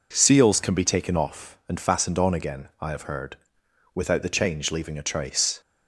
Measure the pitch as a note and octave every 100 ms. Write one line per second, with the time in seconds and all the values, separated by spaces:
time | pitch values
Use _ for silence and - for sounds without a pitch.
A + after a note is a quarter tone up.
0 | _ - - C#3 A#2 F#2+ - F2+ F#2 F#2
1 | - F2 D2 - - - - F2+ - F2+
2 | - F2 F#2 E2+ D2+ C#2 C#2+ _ D#2 D2
3 | - C#2+ C#2 - _ _ _ _ _ F#2
4 | F2+ E2 F2+ - G2+ D2+ D2 D#2+ D#2+ D2+
5 | - D2+ C2+ - - - _ _